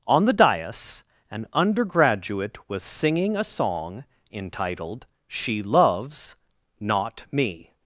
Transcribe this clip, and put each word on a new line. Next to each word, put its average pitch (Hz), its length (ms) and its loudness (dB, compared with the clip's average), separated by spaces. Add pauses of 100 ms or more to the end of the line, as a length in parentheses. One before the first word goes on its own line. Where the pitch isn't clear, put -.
On 151 180 6
the 240 80 4
dais 107 680 2 (260)
an 110 240 -6
undergraduate 147 1040 2 (120)
was 95 140 -4
singing 175 540 0
a 208 60 -2
song 92 600 -4 (280)
entitled 90 760 -6 (220)
"She - 340 -6
Loves 120 720 0 (440)
Not 104 520 -2
Me." 104 400 -4 (140)